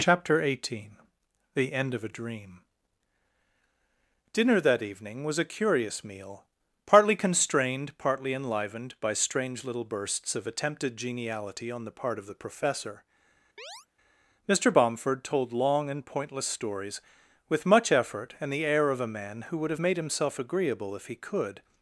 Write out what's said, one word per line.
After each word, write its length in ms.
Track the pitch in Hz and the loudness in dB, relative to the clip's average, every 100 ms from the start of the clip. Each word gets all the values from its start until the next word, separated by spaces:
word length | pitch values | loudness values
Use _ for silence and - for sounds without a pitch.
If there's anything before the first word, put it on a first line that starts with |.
CHAPTER 400 | - 175 - 156 | 6 4 4 2
eighteen 560 | 151 131 - 110 101 98 _ _ _ _ _ | 2 -2 -6 -10 -12 -20 _ _ _ _ _
THE 200 | - 131 | -2 -2
END 200 | 131 135 | -2 -2
OF 100 | 120 | -4
A 60 | 107 | -6
DREAM 520 | - 117 113 98 90 _ _ _ _ _ _ _ _ _ _ _ _ _ _ _ _ _ | -8 -10 -10 -14 -20 _ _ _ _ _ _ _ _ _ _ _ _ _ _ _ _ _
Dinner 260 | - 240 214 | 2 4 6
that 220 | 147 117 | 6 4
evening 440 | 107 98 104 117 | 0 -8 -12 -6
was 120 | 151 151 | -4 -2
a 80 | |
curious 580 | 160 - 214 151 110 - | -2 -2 2 2 0 -6
meal, 420 | 107 95 98 98 _ _ _ _ - | -12 -14 -14 -16 _ _ _ _ 8
partly 280 | 202 208 | 8 8
constrained, 800 | 214 190 175 - 147 127 131 143 - | 2 2 2 4 2 2 -2 -8 -4
partly 340 | 143 135 135 | -2 0 -2
enlivened 600 | 131 135 107 104 113 127 - | -4 -2 -2 -2 -6 -12 -4
by 140 | 110 | -2
strange 500 | 104 - 139 127 123 | 0 0 0 -4 -6
little 200 | 127 120 | -6 -6
bursts 520 | 110 107 101 - - | -4 -6 -4 -4 -4
of 120 | 120 113 | -6 -6
attempted 500 | - 151 147 139 113 | -4 -4 -2 -4 -4
geniality 720 | 123 123 117 110 104 - 117 | -8 -6 -6 -6 -8 -8 -8
on 160 | 120 | -8
the 60 | 107 | -10
part 260 | - 127 107 | -6 -4 -4
of 80 | |
the 80 | 104 | -8
professor. 680 | 98 104 - 147 135 113 101 _ _ _ _ _ - 587 880 _ _ _ _ _ _ - | -12 -12 -2 -2 -2 -8 -12 _ _ _ _ _ -18 -14 -14 _ _ _ _ _ _ -2
Mister 240 | 196 254 | 2 6
Bomford 540 | 156 117 117 135 127 | 6 6 2 -2 -2
told 280 | - 139 123 | 0 -2 0
long 380 | 120 135 147 147 | 0 2 2 0
and 160 | 143 - | -8 -6
pointless 400 | 143 143 135 - | -8 -6 -6 -6
stories 560 | - 113 98 101 - _ _ _ _ _ | -4 -6 -6 -8 -12 _ _ _ _ _
with 160 | 156 185 | -2 6
much 260 | 220 233 | 6 8
effort 440 | 139 117 104 120 - | 4 4 -6 -10 -8
and 140 | 147 | -4
the 120 | 139 156 | -2 2
air 260 | 151 147 | 4 4
of 100 | 127 | 2
a 60 | 117 | -2
man 380 | 107 101 110 - | -4 -8 -10 -8
who 80 | 165 | -4
would 140 | 156 | -2
have 100 | 156 | 0
made 180 | 175 180 | 0 0
himself 440 | 160 - 147 - | -2 -2 -2 -2
agreeable 560 | 123 180 165 107 101 98 | -4 0 0 -2 -4 -8
if 100 | - | -10
he 80 | |
could. 480 | 117 - 202 104 98 _ _ | -12 -6 -4 -4 -6 _ _